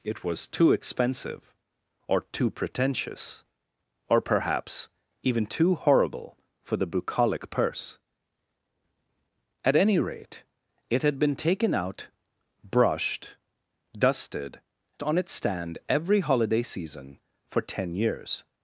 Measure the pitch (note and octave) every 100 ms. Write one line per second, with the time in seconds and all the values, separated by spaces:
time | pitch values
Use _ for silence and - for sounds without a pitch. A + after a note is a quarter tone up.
0 | G#2 A2 F2+ E2+ - - E3 G#2+ - -
1 | B2 C3 - G1+ _ _ _ _ _ _
2 | - F#2+ - - A#2+ - F2+ - C3+ C3
3 | - - - - _ _ _ _ _ _
4 | _ A#2 - G#2 F2 C#2+ - - - _
5 | _ _ C3 A#2 G#2+ - E3+ E3+ - C3+
6 | F2 B1+ - _ _ _ - G2 F2+ F#2
7 | - - A#2+ E2 - - G2+ - - -
8 | _ _ _ _ _ _ _ _ _ _
9 | _ _ _ _ _ _ - C#3+ G3+ F#3+
10 | F#2 C2+ - - _ _ _ _ _ B2+
11 | D3+ C#3 D3 C3+ D#3+ F#3+ A3 A#2+ F2+ -
12 | - _ _ _ _ _ F#2+ B2 G#2+ D#2
13 | - - - - _ _ _ _ _ G#2+
14 | B2+ C#3 - D#2+ C#2+ - _ _ _ _
15 | C#3 E3 F#3 - A#2 F2+ E2+ D#2+ - C#3
16 | E3+ G#3 D3 B2+ A2 A2+ A#2 - D#2+ D2
17 | C2+ C#2 _ _ _ A#2+ - - F#2 F2
18 | A2 C#2 G1+ - - _